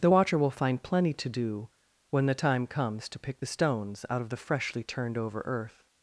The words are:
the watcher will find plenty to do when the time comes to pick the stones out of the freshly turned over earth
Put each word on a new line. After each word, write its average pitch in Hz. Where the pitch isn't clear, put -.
the 175
watcher 185
will 143
find 131
plenty 180
to -
do 110
when 139
the 135
time 131
comes 110
to -
pick -
the 131
stones 107
out 123
of 113
the 123
freshly -
turned 117
over 110
earth 113